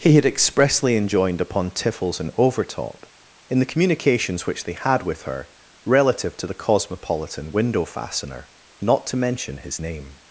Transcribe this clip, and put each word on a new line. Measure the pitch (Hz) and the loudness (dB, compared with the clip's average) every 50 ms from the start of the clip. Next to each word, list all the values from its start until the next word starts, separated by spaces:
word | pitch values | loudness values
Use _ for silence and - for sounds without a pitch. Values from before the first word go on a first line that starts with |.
He | - - 151 | 6 8 6
had | 151 127 | 8 6
expressly | 135 - - - - - 135 139 139 - - - 127 117 | 4 2 2 0 2 4 4 4 4 4 0 2 2 2
enjoined | 110 104 98 101 95 95 92 90 85 | 2 0 2 2 2 2 2 0 -2
upon | 90 - - 98 90 90 | -4 -2 -2 -2 -2 -2
Tiffles | - - - 117 110 - 95 90 85 - | -4 -2 -4 -4 -2 -2 -4 -4 -2 -4
and | 85 78 - | -6 -4 2
Overtop, | - 123 131 123 - 101 - - - 64 55 - - - - _ _ - - - _ _ - | 2 2 4 4 0 -4 -4 -4 -8 -8 -8 -10 -14 -20 -20 _ _ -20 -20 -20 _ _ 0
in | 131 127 | 0 0
the | 127 | 0
communications | - - 160 180 185 165 - - 139 123 117 - - 90 90 - | 2 2 0 2 2 2 2 4 2 2 2 0 -2 -4 -4 -4
which | - - - - | -4 -4 -4 -6
they | - 87 | -10 -10
had | - - 131 131 127 87 | -4 0 0 0 2 0
with | 87 78 - - | -4 -6 -6 -6
her | - 65 67 65 - - _ - - _ _ _ | -8 -8 -8 -10 -14 -20 _ -20 -20 _ _ _
relative | 110 123 135 139 135 120 - - 87 - | 4 4 6 6 4 2 0 -4 -6 -6
to | - - | -6 -8
the | 92 98 | -8 -8
"Cosmopolitan | - - - 107 98 - - - - - - 85 78 78 78 - - 76 78 | -4 2 2 2 2 2 -2 -10 -10 -4 -4 -4 -4 -4 -6 -8 -10 -10 -2
Window | 78 104 113 120 110 95 82 | 0 0 0 2 0 -2 -2
Fastener," | - - - 57 - - - - 69 65 62 - - - _ _ - - _ | -2 -6 -10 -8 -6 -6 -8 -8 -8 -12 -12 -14 -18 -20 _ _ -20 -12 _
not | 98 107 131 - - | 2 2 2 2 2
to | - - | -4 -4
mention | 127 127 123 127 127 - - 69 | -2 -2 -2 -2 -4 -8 -10 -10
his | 69 - 82 - - | -10 -10 -10 -8 -8
name. | 80 82 82 76 69 67 67 - - _ | -8 -8 -8 -10 -12 -16 -18 -20 -20 _